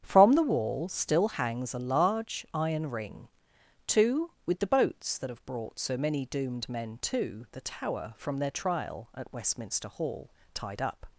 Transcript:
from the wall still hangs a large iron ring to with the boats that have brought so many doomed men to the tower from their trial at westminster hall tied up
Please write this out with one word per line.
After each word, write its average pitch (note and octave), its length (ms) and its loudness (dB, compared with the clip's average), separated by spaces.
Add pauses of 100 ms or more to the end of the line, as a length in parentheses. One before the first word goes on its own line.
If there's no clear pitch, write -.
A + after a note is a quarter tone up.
from G3+ 300 10
the D#4+ 100 6
wall C3 460 0
still F3+ 400 2
hangs A#2+ 440 -4
a B2+ 60 -6
large E3+ 720 0
iron D#3 360 0
ring A2 400 -8 (580)
to B3+ 440 4 (140)
with - 140 0
the G3 80 0
boats - 500 2
that B2+ 140 -6
have - 160 -12
brought B2 340 -6
so B2+ 180 -2
many C#3+ 280 0
doomed B2+ 420 -4
men A#2 340 -6
to B2 500 -4
the - 100 -12
tower A2 560 -6
from C#3 220 -4
their C#3 120 0
trial B2 640 -4
at B2+ 160 -10
westminster A2 560 -6
hall - 420 -6 (240)
tied G#2 280 -8
up - 240 -6 (140)